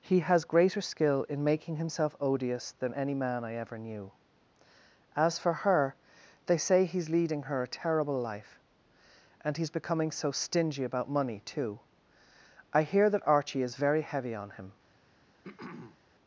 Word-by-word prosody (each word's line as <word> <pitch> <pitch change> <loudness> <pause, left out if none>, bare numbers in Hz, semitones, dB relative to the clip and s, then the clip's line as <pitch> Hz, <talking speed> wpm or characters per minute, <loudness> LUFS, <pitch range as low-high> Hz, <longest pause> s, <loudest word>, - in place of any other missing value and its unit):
He 185 -1 +3
has 170 0 +4
greater 185 +5 +4
skill 145 -6 +1
in 145 -1 -3
making 155 +2 0
himself 160 -2 -2
odious 130 -3 -1
than 125 -2 -4
any 140 +1 -2
man 125 -3 -2
I 115 -1 -7
ever 115 0 -8
knew. 110 -3 -11 1.0
As 165 +3 +3
for 170 0 +1
her, 150 -5 +2 0.5
they 175 - +4
say 185 +4 +5
he's 175 -2 -4
leading 165 -3 +1
her 135 -1 -2
a 125 - -4
terrible 150 -2 -1
life. 105 -3 -9 0.8
And 150 -1 -3
he's 165 -2 -3
becoming 160 -1 -1
so 145 -1 -2
stingy 155 -1 0
about 125 +1 -3
money, 135 -7 -1
too!" 105 0 -6 0.9
"I 150 - +6
hear 200 +7 +5
that 205 -1 -1
Archie 145 -3 +3
is 125 -1 -4
very 145 +3 +2
heavy 125 -6 -5
on 100 -1 -10
him." 95 0 -16
145 Hz, 155 wpm, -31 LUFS, 125-165 Hz, 1.0 s, I